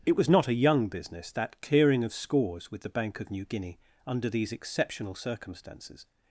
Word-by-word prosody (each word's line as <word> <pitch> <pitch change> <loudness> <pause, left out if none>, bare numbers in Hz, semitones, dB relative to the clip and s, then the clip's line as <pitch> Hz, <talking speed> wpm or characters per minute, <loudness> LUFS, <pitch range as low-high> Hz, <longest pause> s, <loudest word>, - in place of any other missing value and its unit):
It 340 +1 +4
was - - +3
not 175 -3 +7
a 120 - +2
young 135 -1 +5
business 85 -2 -10
that - - -5
clearing 145 -4 +5
of 115 - -4
scores 105 - -1
with - - -11
the - - -8
Bank 110 -3 -4
of - - -9
New 100 -1 -7
Guinea 95 -6 -7 0.3
under 125 -2 -2
these 110 -3 -2
exceptional 100 -3 -4
circumstances. 95 -4 -11
115 Hz, 190 wpm, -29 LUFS, 95-130 Hz, 0.3 s, not